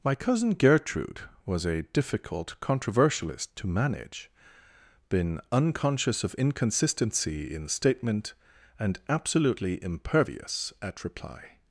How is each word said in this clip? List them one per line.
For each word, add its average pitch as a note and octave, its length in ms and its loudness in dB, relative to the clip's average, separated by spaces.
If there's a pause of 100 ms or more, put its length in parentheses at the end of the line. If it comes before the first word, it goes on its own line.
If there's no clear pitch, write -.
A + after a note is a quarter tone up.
My C#3+ 120 2
cousin A#3 400 0
Gertrude C3 640 4 (240)
was F2 180 -2
a E2 200 0
difficult - 760 -4
controversialist B2 920 0
to - 140 -6
manage, F2+ 640 -2 (800)
been E2+ 300 2 (120)
unconscious C#3 720 2
of - 160 -2
inconsistency B2+ 1120 0
in D#2 140 -8
statement A2+ 680 0 (460)
and G2 280 -2
absolutely C3 760 0
impervious - 1000 -2
at G2 220 -10
reply. - 480 -10 (180)